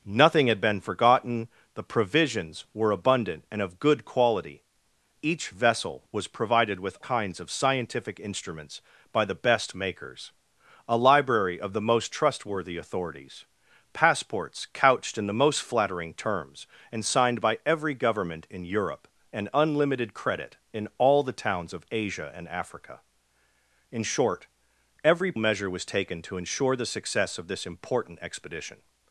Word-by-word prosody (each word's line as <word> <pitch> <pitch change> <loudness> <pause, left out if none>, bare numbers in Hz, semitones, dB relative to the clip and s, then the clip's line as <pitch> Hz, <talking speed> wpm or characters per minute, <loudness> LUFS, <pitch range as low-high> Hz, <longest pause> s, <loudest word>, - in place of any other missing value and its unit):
Nothing 145 +7 +6
had 110 -3 +3
been 105 -2 +1
forgotten, 120 +1 +3 0.3
the - - -9
provisions 115 - 0
were 110 0 +1
abundant 115 +5 +1
and 105 -1 -4
of 90 -2 -6
good 150 0 +3
quality; 120 - 0 0.6
each 155 +1 -2
vessel 115 - +1
was - - -4
provided 115 -5 +1
with 95 0 -7
kinds 105 -9 -3
of 85 - -11
scientific 135 -4 -1
instruments 80 -7 -9 0.3
by - - +2
the - - -5
best - - +2
makers, 95 -1 -7 0.6
a 115 - +2
library 130 -7 +5
of 100 -2 -7
the - - -2
most 115 +1 +2
trustworthy 100 - -2
authorities, 75 -7 -9 0.5
passports - - +1
couched - - +4
in 105 -2 -3
the 100 - -3
most 140 +5 +4
flattering 90 -8 -2
terms 80 -10 -6 0.2
and 110 -2 -6
signed 120 0 +3
by 110 -1 +2
every 160 -1 +1
government 95 -10 -2
in 90 -1 -11
Europe, 100 +4 -4 0.2
and 100 -1 -5
unlimited 145 -7 +2
credit - - -4 0.2
in 105 -1 -6
all 140 +3 +6
the 130 -3 -5
towns 90 -4 -4
of - - -12
Asia 105 -4 -4
and 85 -1 -13
Africa. 90 +2 -10 0.9
In - - -4
short, - - 0 0.6
every 175 +3 +4
measure 105 -3 +1
was 90 0 -6
taken 90 -3 -3
to 95 +3 -10
ensure 130 - 0
the 120 - -4
success - - -2
of - - -12
this - - -6
important 85 -1 -5
expedition. - - -11
110 Hz, 145 wpm, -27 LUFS, 90-130 Hz, 0.9 s, Nothing